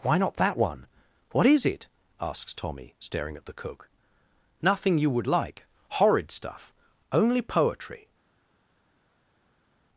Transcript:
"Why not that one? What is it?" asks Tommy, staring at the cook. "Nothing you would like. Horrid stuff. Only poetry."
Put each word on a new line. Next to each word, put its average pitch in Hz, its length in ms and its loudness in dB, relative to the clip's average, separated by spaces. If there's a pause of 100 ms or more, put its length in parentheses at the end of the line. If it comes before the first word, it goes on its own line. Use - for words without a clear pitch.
"Why 135 140 4
not 190 200 0
that 185 200 0
one? 76 300 -2 (440)
What 160 160 4
is 285 180 6
it?" - 220 -2 (340)
asks - 320 -6
Tommy, 69 460 -8
staring 76 380 -6
at 73 80 -18
the - 80 -14
cook. - 360 -12 (720)
"Nothing 185 360 2
you 147 120 2
would 117 160 -2
like. 127 380 -4 (240)
Horrid 147 420 2
stuff. - 420 -10 (400)
Only 233 280 2
poetry." - 680 -2 (1900)